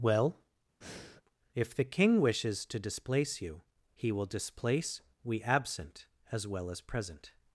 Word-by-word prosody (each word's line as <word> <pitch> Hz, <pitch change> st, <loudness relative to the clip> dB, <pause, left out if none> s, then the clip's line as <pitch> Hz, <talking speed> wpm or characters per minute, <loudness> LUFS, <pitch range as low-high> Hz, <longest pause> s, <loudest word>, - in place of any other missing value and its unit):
"Well, 110 Hz, -2 st, +4 dB, 1.1 s
if 115 Hz, -1 st, -1 dB
the 140 Hz, -, +3 dB
king 205 Hz, -, +6 dB
wishes 110 Hz, -, +2 dB
to 115 Hz, -, -5 dB
displace 135 Hz, +7 st, 0 dB
you," 85 Hz, -2 st, -9 dB, 0.3 s
"He 115 Hz, -, -2 dB
will 100 Hz, -1 st, 0 dB
displace 140 Hz, -, -1 dB, 0.2 s
we 115 Hz, -1 st, -3 dB
absent 130 Hz, +1 st, 0 dB, 0.2 s
as 105 Hz, -2 st, -3 dB
well 90 Hz, -3 st, -5 dB
as 90 Hz, 0 st, -6 dB
present." 90 Hz, -4 st, -7 dB
115 Hz, 135 wpm, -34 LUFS, 100-130 Hz, 1.1 s, king